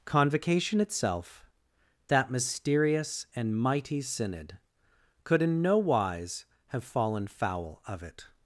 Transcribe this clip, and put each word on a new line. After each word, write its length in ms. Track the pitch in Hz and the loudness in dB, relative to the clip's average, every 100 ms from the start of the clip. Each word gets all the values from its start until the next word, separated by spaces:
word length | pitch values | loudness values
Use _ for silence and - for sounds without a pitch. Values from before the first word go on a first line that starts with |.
Convocation 760 | - 151 143 147 - 175 - 214 | 2 4 4 2 0 0 2 0
itself, 640 | 208 - 104 87 - - - _ _ _ _ _ - | 0 0 -2 -2 -6 -20 -20 _ _ _ _ _ 2
that 240 | 139 123 | 2 2
mysterious 920 | 127 - - - 147 151 156 151 - - | -2 -2 -4 0 4 4 2 -2 -10 -10
and 220 | - 113 110 | -4 -2 0
mighty 440 | 127 139 135 143 | 0 0 -2 -6
synod, 560 | 131 - 107 85 76 90 _ _ _ _ _ _ | -6 -4 -4 -6 -12 -18 _ _ _ _ _ _
could 180 | - 165 | 0 2
in 200 | 165 165 | 4 2
no 160 | 175 214 | 2 2
wise 680 | 190 117 98 85 87 - - _ _ | 4 2 2 -4 -8 -12 -16 _ _
have 160 | 127 | -8
fallen 440 | - 127 110 107 101 | -4 -2 0 -2 -6
foul 540 | - 104 90 82 - - | -4 -4 -4 -8 -12 -12
of 140 | 95 | -10
it. 240 | 85 - - _ | -10 -16 -20 _